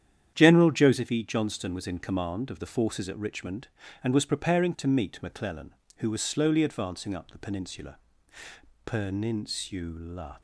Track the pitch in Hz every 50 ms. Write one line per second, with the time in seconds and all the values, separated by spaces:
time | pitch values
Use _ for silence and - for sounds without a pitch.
0 | _ _ _ _ _ _ _ - 156 160 170 170 170 165 135 - 143 139 120 120
1 | 120 - 120 117 107 - - 117 110 107 - - - 95 90 90 - - 90 85
2 | - - 95 92 87 85 87 101 131 131 95 80 - - - 127 113 110 - -
3 | 98 90 - - 104 107 - - - 90 92 117 - - _ _ - - - -
4 | - 127 127 143 - - 151 - - 165 175 175 180 180 165 - - 139 135 131
5 | 104 87 - - - 87 - - 113 98 82 73 69 - _ _ _ _ - -
6 | - 110 107 107 - - - 143 151 160 156 156 156 143 - - 104 92 90 -
7 | - 104 98 82 - - - - - - 101 95 90 - - - 73 69 69 -
8 | _ _ _ _ _ _ - - - - - - - - - _ _ - - 110
9 | 101 95 95 101 107 117 113 107 104 - - - - - 104 92 85 85 82 82
10 | 82 85 87 90 80 71 73 -